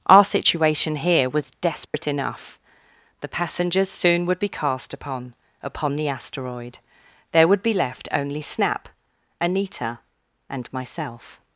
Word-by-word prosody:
Our 195 +2 +11
situation 155 -5 +4
here 160 -4 +3
was 140 -1 -2
desperate 155 -1 -2
enough. 145 -2 -4 0.6
The - - -6
passengers 175 +2 0
soon 175 -2 +3
would 180 0 0
be 205 - -1
cast 130 -8 -3
upon 125 -3 -8 0.3
upon 140 +1 -4
the 150 0 -2
asteroid: 125 -2 -5 0.5
there 165 0 +8
would 195 +1 +4
be 225 +1 +1
left 130 -10 -3
only 140 +1 -2
Snap, 145 - -1 0.5
Anita 175 -10 -2 0.5
and 130 -3 -7
myself. 125 -2 -8
150 Hz, 130 wpm, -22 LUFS, 130-175 Hz, 0.6 s, Our